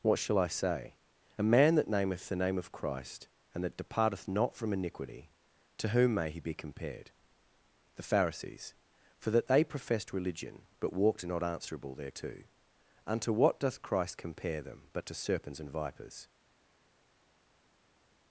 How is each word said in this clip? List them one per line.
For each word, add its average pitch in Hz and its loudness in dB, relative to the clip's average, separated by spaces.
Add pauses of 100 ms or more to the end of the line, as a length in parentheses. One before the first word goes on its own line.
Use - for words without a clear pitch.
What 110 4
shall 104 2
I 87 4
say? 80 -2 (400)
A 107 0
man 131 8
that 151 4
nameth 98 0
the 95 0
name 92 2
of 90 -6
Christ, - -6 (260)
and 90 -4
that 85 -4
departeth 104 -2
not 104 2
from 110 -2
iniquity, 73 -4 (440)
to 110 -2
whom 123 6
may 82 0
he 80 -8
be 80 -4
compared? 73 -10 (840)
The - -12
Pharisees, - 0 (420)
for - -2
that 117 4
they 143 6
professed - -4
religion, 92 -4 (120)
but - 0
walked 98 2
not 87 0
answerable 76 -4
thereto, 67 -8 (600)
unto 110 0
what 123 4
doth - -2
Christ 90 -2
compare 80 -6
them 60 -14
but 87 -4
to 80 -10
serpents 76 -2
and 73 -8
vipers? 69 -8 (2000)